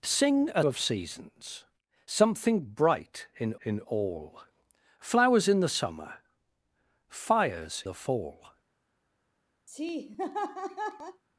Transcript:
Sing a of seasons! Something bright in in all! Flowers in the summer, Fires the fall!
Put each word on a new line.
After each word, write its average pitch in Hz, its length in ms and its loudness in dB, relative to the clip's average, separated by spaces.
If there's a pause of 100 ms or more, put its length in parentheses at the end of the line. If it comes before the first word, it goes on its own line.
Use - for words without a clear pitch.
Sing 277 520 4
a 170 80 4
of 139 140 2
seasons! - 880 -6 (400)
Something 220 540 4
bright 135 680 0 (140)
in 110 260 -2
in 104 160 -2
all! 90 580 -6 (600)
Flowers 240 480 4
in 196 100 4
the 180 80 2
summer, 80 520 -6 (880)
Fires 104 760 0
the 92 100 -6
fall! - 600 -6 (2750)